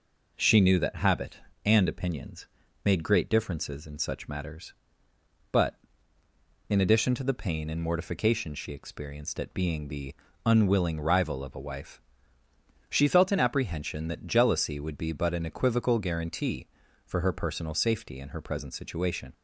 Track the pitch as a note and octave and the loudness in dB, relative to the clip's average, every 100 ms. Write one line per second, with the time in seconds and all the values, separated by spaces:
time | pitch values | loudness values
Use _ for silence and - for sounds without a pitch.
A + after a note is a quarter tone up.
0 | _ _ _ - - A2 F#2 F2+ D2+ - | _ _ _ -4 4 6 6 4 2 0
1 | F#2+ F2 C2 - - _ G#2 A2 F2 - | 2 2 -2 -12 -20 _ 2 4 4 0
2 | F2+ D2+ - F2 - _ _ _ G2+ F#2 | -4 -4 -8 -14 -20 _ _ _ 0 0
3 | D#2+ G2+ - A2 - E2 - C#2+ D2+ D2 | 4 2 4 0 2 -6 -6 -8 -10 -8
4 | - C#2 - D2 D2 D#2+ - _ _ _ | -6 -6 -6 -8 -8 -12 -16 _ _ _
5 | _ _ _ _ _ A#2+ D2+ _ _ _ | _ _ _ _ _ 2 2 _ _ _
6 | _ _ _ _ _ _ _ G2+ F#2 A2 | _ _ _ _ _ _ _ 2 4 4
7 | - B2 B2+ B2+ F#2+ D#2+ D#2 E2 E2 E2 | 4 0 0 -2 -2 -4 -2 -2 -2 -2
8 | - F2 A2 A2+ D#2 D2 - C#2 - - | -4 0 2 2 -4 -8 -10 -10 -12 -10
9 | D2 C#2+ D2+ - - - F2+ D#2+ D2 D2 | -10 -8 -8 -6 -6 -2 0 0 -4 -6
10 | C#2 - _ _ - A2+ G2+ G2 F2 D#2 | -8 -12 _ _ 4 4 6 4 2 0
11 | D2+ F#2 D#2 C2+ C2+ C#2+ C#2+ C#2 - - | 2 2 2 -4 -6 -8 -8 -10 -10 -20
12 | _ _ _ _ _ _ _ _ _ - | _ _ _ _ _ _ _ _ _ 0
13 | C#3+ F3+ F#3 - B2 C#3 A2 D#2+ - D#2 | 4 4 4 2 2 0 -2 -4 -6 -4
14 | E2 D#2+ E2+ A#2 B2 D#2+ - D2 D2+ D2+ | -4 -4 0 4 4 2 -2 -4 -6 -4
15 | E2 D2+ F2 E2+ E2 - B2+ A#2 B2+ A#2 | -4 0 0 0 -4 0 0 2 0 0
16 | F#2 E2 E2+ - C#3 C#2 - _ _ _ | 0 -2 -4 -4 -4 -4 -10 _ _ _
17 | _ F2+ F#2 - D#2+ - D#2+ D#2 A#2 A2 | _ 0 0 0 -4 -4 -4 -2 0 -2
18 | - C2+ C#2 D#2+ - D2+ C#2 - - - | -4 -12 -8 -10 -4 -6 -4 -10 -8 -2
19 | F2+ - - - | -2 -2 -10 -14